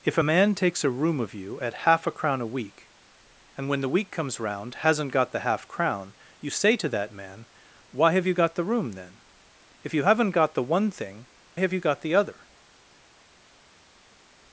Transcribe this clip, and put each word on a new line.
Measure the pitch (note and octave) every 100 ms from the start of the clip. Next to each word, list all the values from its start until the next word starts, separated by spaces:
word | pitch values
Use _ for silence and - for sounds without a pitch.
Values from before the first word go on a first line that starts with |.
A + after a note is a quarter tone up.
'If | - E3+
a |
man | D3+ E3 G#3
takes | G3 F3+ -
a | C#3
room | B2+ D#3+ D3+
of | A2
you | G#2 F#2+ B2+
at | B2 -
half | - E3 -
a |
crown | - D#3 C3
a | A2+
week, | B2+ G2+ - - _ - _ _ _ _ -
and | C#3
when | C#3
the | C3+
week | E3+ G#3+
comes | - C#3 A#2+
round | G#2+ G2+ A2
hasn't | - - D3+ C#3+
got | C3+ B2+
the | G#2+
half | B2 A2 -
crown, | - E3+ G2+ F#2+ - - -
you | D3
say | - G#3 A#3
to | D3+
that | A2+ G#2+
man, | G2+ G2 G2 A2+ - - - _
Why | B2+ E3
have | F3+
you | F3+
got | F3 E3
the | -
room, | E3+ A#3 C#3
then? | F#2+ F2+ - _ _ _ _ _ _
If | D3+
you | D#3
haven't | D3 A3 G#3+
got | E3+ D#3
the | -
one | B2 F3 G#3+
thing, | - G2 G2+ B2 _ _ -
have | F#3
you | F#3
got | E3+ C#3+
the | D#3+
other? | F3+ E3+ - - _ _ _ _ _ _ _ _ _ _ _ _ _ _ _ _ _ _ _ _